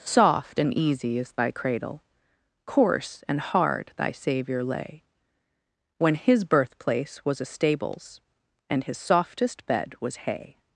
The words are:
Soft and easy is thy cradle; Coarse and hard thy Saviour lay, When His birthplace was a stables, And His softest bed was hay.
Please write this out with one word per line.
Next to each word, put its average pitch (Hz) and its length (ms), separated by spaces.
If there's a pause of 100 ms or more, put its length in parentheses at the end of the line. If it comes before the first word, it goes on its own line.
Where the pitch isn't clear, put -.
Soft - 560
and 147 140
easy 131 440
is 123 140
thy 123 200
cradle; 127 500 (640)
Coarse - 640
and 147 120
hard - 560
thy - 160
Saviour 131 520
lay, 131 400 (920)
When 160 180
His 233 300
birthplace 135 800
was 143 160
a - 40
stables, - 760 (480)
And 135 140
His - 140
softest - 680
bed - 340
was 123 180 (100)
hay. - 300 (180)